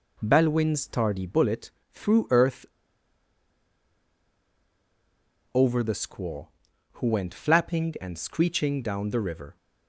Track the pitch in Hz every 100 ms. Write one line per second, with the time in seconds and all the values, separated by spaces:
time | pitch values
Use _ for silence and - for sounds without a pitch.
0 | _ _ 107 147 165 156 156 151 - 127
1 | 110 95 92 151 123 113 - _ _ -
2 | - 226 - 123 131 - - _ _ _
3 | _ _ _ _ _ _ _ _ _ _
4 | _ _ _ _ _ _ _ _ _ _
5 | _ _ _ _ _ 127 131 123 110 101
6 | - - 90 73 - _ _ _ _ -
7 | 123 107 92 - - 165 - 165 165 156
8 | 92 87 - - 170 - 143 143 113 101
9 | 104 117 98 82 76 _ _ _